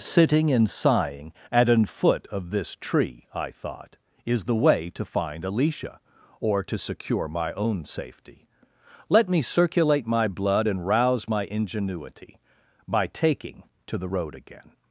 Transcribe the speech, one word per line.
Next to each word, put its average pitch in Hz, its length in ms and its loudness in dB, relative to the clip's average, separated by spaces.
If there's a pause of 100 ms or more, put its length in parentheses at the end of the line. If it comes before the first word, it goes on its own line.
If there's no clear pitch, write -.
"Sitting 156 500 4
and 113 180 6
sighing 78 640 0 (200)
at 120 180 4
an 117 160 6
foot 104 420 0
of 92 220 -6
this 95 260 -4
tree," 78 580 -2
I 78 180 -6
thought, - 460 -12 (280)
"is 117 200 -2
the 117 100 0
way 101 340 2
to 101 160 -8
find 82 400 -6
Alicia, 120 540 -4 (400)
or 101 240 0
to 110 140 -6
secure 95 500 -4
my 82 260 -4
own 98 320 -4
safety. - 640 -14 (600)
Let 196 200 4
me 180 120 2
circulate 151 680 2
my 113 200 2
blood 98 400 0
and 95 200 0
rouse 120 420 2
my 104 160 -2
ingenuity, 98 960 -6 (480)
by 98 200 0
taking - 560 -4 (240)
to 110 100 -6
the 90 100 -6
road 87 300 -4
again." - 360 -20 (200)